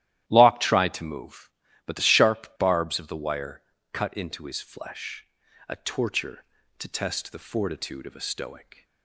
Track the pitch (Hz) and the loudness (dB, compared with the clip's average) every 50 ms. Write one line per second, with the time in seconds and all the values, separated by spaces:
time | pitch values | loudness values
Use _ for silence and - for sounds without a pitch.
0 | _ _ _ _ _ _ 113 117 120 120 - - - - 117 95 92 90 - - | _ _ _ _ _ _ 10 10 10 10 8 4 0 2 4 4 4 2 -2 -6
1 | 85 78 76 65 62 - - - - _ _ _ _ _ _ _ _ - 85 - | -10 -8 -8 -10 -12 -14 -18 -20 -20 _ _ _ _ _ _ _ _ -10 -6 -2
2 | - - - - 120 110 110 - - - _ _ 98 92 90 85 82 80 - - | 0 2 6 6 6 6 4 0 -10 -20 _ _ 2 2 2 2 0 -4 -6 -10
3 | 80 76 85 78 76 76 73 73 69 71 71 - _ _ _ _ _ _ - - | -10 -10 -10 -6 -4 -4 -4 -4 -8 -10 -12 -18 _ _ _ _ _ _ -6 -6
4 | 104 101 - 104 90 80 - - 78 69 65 - - - - - - - - - | -6 -4 -4 -8 -8 -8 -10 -12 -12 -10 -10 -12 -12 -14 -16 -14 -14 -12 -12 -12
5 | - - - - _ _ _ _ _ _ _ _ - - - _ _ - - - | -12 -12 -14 -14 _ _ _ _ _ _ _ _ -14 -14 -14 _ _ -8 -2 -2
6 | 123 107 - - - 71 - - _ _ _ _ _ _ _ _ - - - - | -2 -2 -2 -4 -6 -6 -14 -18 _ _ _ _ _ _ _ _ -14 -10 -6 -6
7 | 104 92 - - - - - 90 - - - 113 101 90 80 73 - - 73 67 | -6 -4 -6 -8 -10 -10 -16 -16 -16 -6 -4 -4 -4 -4 -4 -8 -10 -12 -10 -12
8 | 65 69 - 71 - - - - 69 62 69 71 - _ - - _ _ _ _ | -12 -14 -12 -10 -10 -10 -8 -8 -10 -10 -12 -18 -20 _ -20 -20 _ _ _ _